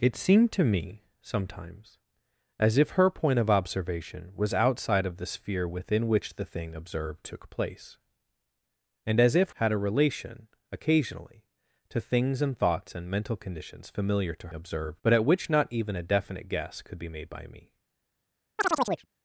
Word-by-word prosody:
It 125 0 +3
seemed 220 +5 +6
to 185 - +3
me, 105 - -1 0.2
sometimes, 95 0 -8 0.6
as 110 +4 +4
if 150 - +5
her 185 0 +5
point 150 -7 +1
of 110 -2 +3
observation 90 -2 -2
was 105 +1 -1
outside 115 -6 +2
of 90 -2 -5
the 90 - -7
sphere 90 -3 -4
within 105 +6 -1
which 110 -2 0
the - - -4
thing 80 -1 -8
observed 80 -1 -7
took - - -12
place; - - -7 1.1
and 110 +1 +1
as 120 +4 +7
if 185 +2 +3
had 110 -1 +3
a 105 - +1
relation, 115 +1 -1 0.2
occasionally, 145 -7 -1 0.5
to - - -1
things 125 +2 0
and 135 -4 0
thoughts 95 +2 0
and 90 +1 -8
mental 105 +3 -2
conditions 90 -5 -11
familiar 100 -3 -1
to 85 +1 -14
observed, 80 0 -7
but 115 - +5
at 115 0 +5
which 170 +1 +3
not 150 -4 +3
even 110 -4 -3
a 90 - -4
definite 100 +3 -2
guess - - -5
could - - -14
be 85 0 -9
made 80 0 -10
by - - -12
me. - - -21
105 Hz, 165 wpm, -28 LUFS, 90-120 Hz, 1.1 s, as